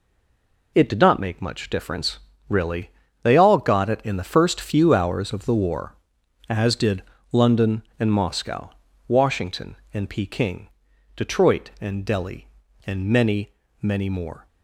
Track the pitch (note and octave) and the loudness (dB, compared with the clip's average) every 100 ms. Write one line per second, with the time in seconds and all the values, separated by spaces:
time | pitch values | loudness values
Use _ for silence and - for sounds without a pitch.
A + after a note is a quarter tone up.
0 | _ _ _ _ _ _ _ E3+ D#3 G2+ | _ _ _ _ _ _ _ 0 2 4
1 | F#3 - F#2+ E2+ E2+ - - F2+ - - | 4 4 -4 -8 -10 -10 -8 -8 -6 -8
2 | - - - _ _ G2 E2+ E2+ F2 _ | -8 -10 -20 _ _ -2 0 -6 -10 _
3 | _ _ A#2 C#3+ G3 F#3 - G2+ G2+ A2 | _ _ 4 6 6 4 2 2 0 -4
4 | A2 F#2+ F2+ D#3+ F3 - - D3 E3+ A2 | -6 -8 0 2 2 -2 -2 2 4 4
5 | F2 F#2 G2 G2 A2+ A2+ F2+ D2+ - _ | 2 -4 -6 -6 -2 0 0 -4 -8 _
6 | _ _ _ _ - A2 A#2 A2+ A2+ F#2+ | _ _ _ _ -4 0 0 2 0 -2
7 | - _ _ A#2+ A#2+ A#2 A2 A2 _ _ | -8 _ _ 2 4 4 2 0 _ _
8 | A2 G#2 F2 - - G1+ - _ _ _ | 0 0 -2 -6 -8 -10 -12 _ _ _
9 | - A#2+ C3+ - F2+ - - F#2+ _ G#2+ | 0 2 2 -2 -8 -8 -14 -16 _ -8
10 | G2 - F#2+ - A2 F2+ G2+ _ _ _ | -6 -6 -8 -4 -4 -4 -16 _ _ _
11 | _ - D3 - F3 E2+ - - G#2 G2+ | _ -10 -6 2 2 2 -6 -12 -8 -8
12 | G2 G2+ F2+ - - _ _ _ - G2 | -4 -4 -6 -12 -18 _ _ _ -10 -6
13 | F#2+ B2 A2+ G#2 G2+ _ _ _ G#2 G2 | 0 2 2 -2 -6 _ _ _ -4 -2
14 | G2 F#2+ E2 - _ _ | -4 -6 -8 -12 _ _